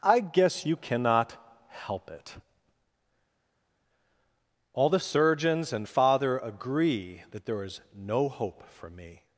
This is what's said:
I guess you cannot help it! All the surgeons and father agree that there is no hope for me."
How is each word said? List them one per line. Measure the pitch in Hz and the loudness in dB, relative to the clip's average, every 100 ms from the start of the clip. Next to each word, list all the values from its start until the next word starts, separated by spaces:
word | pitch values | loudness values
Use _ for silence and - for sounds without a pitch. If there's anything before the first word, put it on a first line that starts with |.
I | 190 240 | 6 4
guess | 185 185 180 - | 4 4 4 2
you | 151 | -4
cannot | 165 - 120 120 113 117 - - _ _ | -4 -2 0 4 4 2 -8 -20 _ _
help | - - 98 - | -14 -8 -8 -8
it! | 80 - 85 _ _ _ _ _ _ _ _ _ _ _ _ _ _ _ _ _ _ _ _ _ _ _ | -16 -16 -20 _ _ _ _ _ _ _ _ _ _ _ _ _ _ _ _ _ _ _ _ _ _ _
All | - 147 | 0 2
the | 180 | 2
surgeons | - 147 160 151 165 160 165 | 0 2 2 2 0 0 -2
and | 110 104 | -6 -2
father | - 131 135 135 127 | 2 4 4 0 -2
agree | 113 104 127 143 165 113 90 90 - | -6 -10 -6 0 0 0 -6 -16 -16
that | 107 - | -12 -6
there | 107 | -6
is | 98 - _ | -6 -12 _
no | 101 98 117 143 | -14 -4 -2 -2
hope | 127 104 - - | -2 -6 -6 -20
for | - 85 | -20 -18
me." | 87 85 87 _ | -16 -18 -20 _